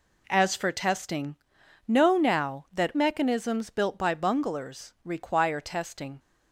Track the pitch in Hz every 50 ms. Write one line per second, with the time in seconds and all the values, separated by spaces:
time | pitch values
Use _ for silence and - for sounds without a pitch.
0 | _ _ _ _ _ - 190 190 190 190 - - - 185 170 - - 190 190 -
1 | - - 170 147 143 143 147 _ _ _ _ _ _ _ - _ _ - 226 262
2 | 302 349 370 370 311 247 185 156 147 139 135 139 - _ - - 175 165 - 294
3 | 294 311 302 302 294 254 240 226 - 233 226 226 220 - _ - 202 196 196 -
4 | 190 175 165 156 170 185 233 285 285 233 156 143 131 135 135 - - - _ _
5 | _ 175 170 160 - - 180 160 165 165 151 147 - - - 175 170 - - -
6 | 143 135 139 139 _ _ _ _ _ _